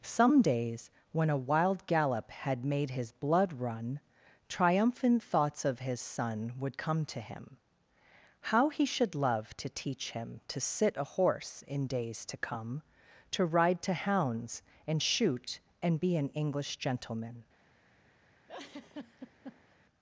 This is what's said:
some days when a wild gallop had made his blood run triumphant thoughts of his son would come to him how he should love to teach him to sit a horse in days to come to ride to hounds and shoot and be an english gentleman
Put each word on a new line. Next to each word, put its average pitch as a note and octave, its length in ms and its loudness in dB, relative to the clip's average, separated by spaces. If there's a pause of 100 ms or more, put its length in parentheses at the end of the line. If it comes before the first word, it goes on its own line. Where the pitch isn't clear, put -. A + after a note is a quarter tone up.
some C4 380 6
days A#2 480 0 (220)
when D#3+ 180 2
a D3 80 2
wild D#3 480 2
gallop C#3+ 460 2
had B2+ 340 -2
made C#3+ 240 0
his B2+ 220 -4
blood E3+ 420 2
run A#2+ 460 -4 (480)
triumphant A3+ 760 4
thoughts D3 420 0
of C3 160 0
his B2+ 220 -4
son A#2 560 -4
would C3+ 200 -6
come D#3+ 280 -2
to - 160 -10
him - 360 -14 (840)
how B3 280 4
he D4 160 0
should A#3 280 0
love A#2+ 440 0
to - 120 -8
teach - 420 -6
him A#2 360 -10
to - 120 -6
sit - 380 0
a C#3+ 60 -4
horse - 640 0
in C#3 180 -2
days A#2+ 400 -4
to - 120 -10
come A#2 440 -6 (480)
to - 160 0
ride E3+ 380 4
to F#3+ 100 -2
hounds C3+ 720 -2 (240)
and D#3 140 0
shoot - 580 0 (240)
and E3+ 160 2
be F3+ 180 2
an C#3 120 0
english C#3+ 480 -2
gentleman A#2 680 -6 (2500)